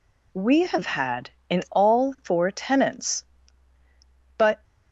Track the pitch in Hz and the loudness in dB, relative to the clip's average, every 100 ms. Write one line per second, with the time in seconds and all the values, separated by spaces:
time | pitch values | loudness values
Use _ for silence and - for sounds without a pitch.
0 | _ _ _ 185 208 302 359 339 175 156 | _ _ _ -4 2 2 2 -2 -4 -4
1 | 131 123 135 _ _ 180 - - 208 233 | -4 -6 -10 _ _ -4 -2 2 4 4
2 | 269 269 - 175 180 - - 269 170 - | 0 -4 -4 0 0 -4 -2 0 0 -2
3 | - - _ _ _ _ _ _ _ _ | -8 -8 _ _ _ _ _ _ _ _
4 | _ _ _ - 214 - _ _ _ | _ _ _ 0 0 0 _ _ _